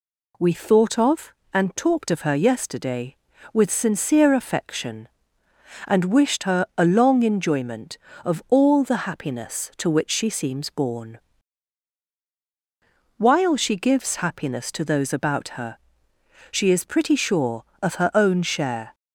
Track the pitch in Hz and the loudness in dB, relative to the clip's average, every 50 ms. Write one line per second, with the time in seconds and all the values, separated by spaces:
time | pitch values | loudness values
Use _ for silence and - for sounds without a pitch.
0 | _ _ _ _ _ _ _ _ 175 175 170 - - - 220 220 226 208 - 240 | _ _ _ _ _ _ _ _ 0 0 0 -2 2 4 4 4 4 2 0 2
1 | 226 254 320 - - - _ _ _ _ - 190 190 185 - - - 320 349 311 | 2 2 2 0 -4 -20 _ _ _ _ -2 -2 -2 0 -4 -2 0 0 0 0
2 | - - 175 - - 151 143 143 170 247 254 240 - - - 123 - 131 123 123 | -2 -4 -4 -2 0 -2 0 2 2 2 0 0 -4 -8 -8 -8 -6 -6 -6 -6
3 | 120 127 _ _ _ _ _ _ - - - 220 208 - - - - 226 208 - | -8 -10 _ _ _ _ _ _ -20 -4 2 2 2 2 0 -2 0 -2 -2 -2
4 | - - 302 302 302 285 269 254 - - - - _ - - - - 123 110 110 | 0 2 4 6 6 6 4 2 0 -2 -6 -6 _ -8 -12 -10 -10 -10 -10 -12
5 | 110 - _ _ _ _ _ _ _ _ _ _ _ - - - - - 202 185 | -16 -20 _ _ _ _ _ _ _ _ _ _ _ -20 -18 -18 -4 0 0 0
6 | 175 185 208 277 285 - - - - 190 185 180 180 _ _ - 175 170 185 226 | 2 2 4 2 2 2 -2 -6 -2 -2 0 0 -2 _ _ 2 2 4 4 4
7 | 240 269 269 247 233 220 214 196 160 170 151 139 123 120 117 110 120 156 - _ | 4 4 4 4 2 2 0 0 0 -2 -2 -2 -2 -6 -10 -12 -12 -16 -18 _
8 | _ - - - - - 165 160 - _ 254 269 277 285 285 285 269 - 254 196 | _ -20 -20 -8 -4 -4 -4 -4 0 _ 4 4 6 4 4 2 2 0 -2 -4
9 | - 196 - _ - 156 127 117 110 - - - - - _ - - 180 156 156 | -2 -8 -10 _ -8 -8 -8 -8 -10 -10 -10 -10 -10 -12 _ -4 -2 0 2 2
10 | 160 - - - 226 220 - - - 135 131 139 147 - _ - 143 123 117 117 | 0 0 -4 -4 -2 -4 -4 -4 -6 -6 -6 -6 -10 -8 _ -4 -4 -4 -4 -8
11 | 113 113 113 - _ _ _ _ _ _ _ _ _ _ _ _ _ _ _ _ | -12 -14 -20 -20 _ _ _ _ _ _ _ _ _ _ _ _ _ _ _ _
12 | _ _ _ _ _ _ _ _ _ _ _ _ _ _ _ _ _ _ _ _ | _ _ _ _ _ _ _ _ _ _ _ _ _ _ _ _ _ _ _ _
13 | _ _ _ _ 208 240 277 349 381 359 311 233 - - 214 180 - 247 269 262 | _ _ _ _ 4 4 4 4 4 2 2 0 0 -2 -2 0 2 2 2 2
14 | - - - - - 170 - - - 139 123 - - - - - 160 151 156 143 | 0 -4 -6 -4 -4 -4 -4 -4 -6 -6 -6 -6 -8 -8 -6 -6 -2 0 0 0
15 | 139 131 - 135 - 151 143 127 - - - - 120 117 - _ _ _ _ _ | 0 -2 -4 -2 -2 -2 -2 -2 -6 -8 -12 -10 -10 -10 -12 _ _ _ _ _
16 | _ _ _ _ _ _ _ - - - - - 208 190 180 180 - _ - 320 | _ _ _ _ _ _ _ -20 -20 -8 -6 0 2 2 2 2 0 _ -2 -2
17 | 320 - 302 254 - - 208 165 135 120 117 113 - _ _ _ - 165 - - | 2 2 0 0 2 0 0 0 0 0 -2 -6 -12 _ _ _ -6 -6 -2 0
18 | 175 - - 214 208 196 185 180 170 - - - 151 127 120 113 110 - _ _ | -2 2 4 4 4 4 2 0 -2 -2 -4 -4 -4 -4 -4 -6 -8 -14 _ _
19 | _ _ | _ _